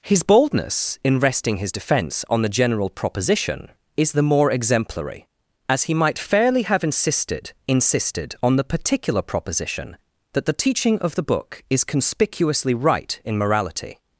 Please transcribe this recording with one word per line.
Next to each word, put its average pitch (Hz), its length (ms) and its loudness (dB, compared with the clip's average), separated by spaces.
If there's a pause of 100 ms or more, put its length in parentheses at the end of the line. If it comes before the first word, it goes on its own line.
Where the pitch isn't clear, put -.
His 196 200 2
boldness - 800 2
in 135 160 2
resting 123 380 0
his 95 160 -6
defence 104 580 -2
on 113 120 2
the 104 140 0
general 117 320 2
proposition - 840 -2 (240)
is 151 160 0
the 147 100 2
more 147 300 4
exemplary, 110 720 -2 (420)
as 131 160 0
he 160 100 -2
might 160 260 0
fairly 247 420 2
have 196 220 0
insisted - 680 -4 (140)
insisted - 760 0
on 131 140 4
the 135 60 0
particular 147 600 -2
proposition - 760 -6 (360)
that 135 120 0
the - 200 -2
teaching 233 340 2
of - 160 -2
the - 80 -2
book - 480 -4
is 131 140 0
conspicuously 151 920 0
right 120 500 0
in 110 140 -2
morality. 104 600 -2 (220)